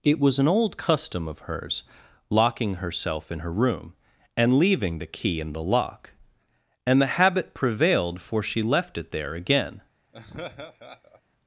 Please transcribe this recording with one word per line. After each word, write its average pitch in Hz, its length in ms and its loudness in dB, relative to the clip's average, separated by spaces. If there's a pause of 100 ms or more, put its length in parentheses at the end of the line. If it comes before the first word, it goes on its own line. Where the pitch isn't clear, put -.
It 147 160 4
was 135 200 4
an 139 80 4
old 202 320 2
custom 92 500 -2
of 76 140 -10
hers, - 420 -8 (480)
locking 110 440 2
herself 85 580 -6
in 78 80 -6
her 82 100 -6
room, 90 440 -2 (420)
and 123 220 4
leaving 123 400 2
the 80 80 -8
key 85 340 -2
in 78 100 -6
the 80 120 -6
lock; - 480 -2 (760)
and 131 160 4
the 127 140 0
habit 185 360 2
prevailed, 110 680 0
for 110 200 -2
she 107 220 -2
left 139 340 -2
it 82 140 -8
there 78 240 -6
again. 98 460 -2 (1700)